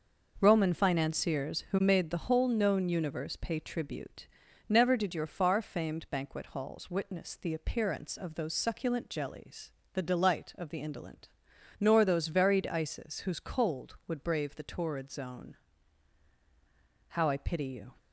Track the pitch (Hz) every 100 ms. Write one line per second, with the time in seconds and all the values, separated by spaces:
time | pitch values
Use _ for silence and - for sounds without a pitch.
0 | _ _ _ - 196 220 190 165 185 170
1 | 160 160 - 151 143 170 - 190 190 190
2 | 160 165 - 247 254 226 202 196 180 170
3 | 151 147 151 - - 160 - 170 147 127
4 | - - - _ - - - 214 247 247
5 | 202 170 156 - 180 202 208 175 160 160
6 | - 139 139 139 - 143 135 - - 180
7 | - 175 - - 170 156 - 240 214 151
8 | - - 175 156 156 - - - 254 240
9 | - 165 139 - - - - _ _ -
10 | 165 180 185 135 - - 160 165 151 135
11 | 92 - - _ _ - - - 208 220
12 | 196 170 160 175 196 196 - 165 160 -
13 | - - - 170 - - 214 135 123 -
14 | - 156 - 160 147 - - - 165 139
15 | 135 - 127 123 - 143 _ _ _ _
16 | _ _ _ _ _ _ _ _ _ _
17 | _ - 160 139 - 170 135 127 123 -
18 | _